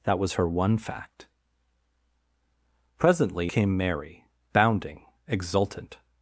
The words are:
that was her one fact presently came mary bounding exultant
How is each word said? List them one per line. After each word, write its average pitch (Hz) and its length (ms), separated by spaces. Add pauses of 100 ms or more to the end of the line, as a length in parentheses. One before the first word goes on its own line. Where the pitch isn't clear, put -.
that 95 160
was 95 140
her 87 140
one 90 300
fact - 500 (1700)
presently 107 540
came 98 300
mary 87 480 (280)
bounding 104 520 (220)
exultant 98 720 (240)